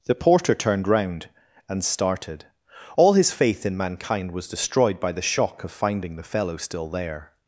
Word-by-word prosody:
The 125 - +2
porter 175 +1 +4
turned 100 -3 -1
round 95 -7 0 0.4
and 95 -1 -4
started. 95 -5 -1 0.5
All 180 +5 +8
his 190 -3 +6
faith 110 -5 0
in 95 -2 -2
mankind 95 +1 -4
was 90 0 -7
destroyed - - +1
by - - -2
the - - -7
shock - - 0
of - - -9
finding 100 -5 -3
the 80 - -13
fellow 90 -3 -4
still 80 +1 -6
there. 80 -3 -8
95 Hz, 175 wpm, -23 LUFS, 90-105 Hz, 0.5 s, All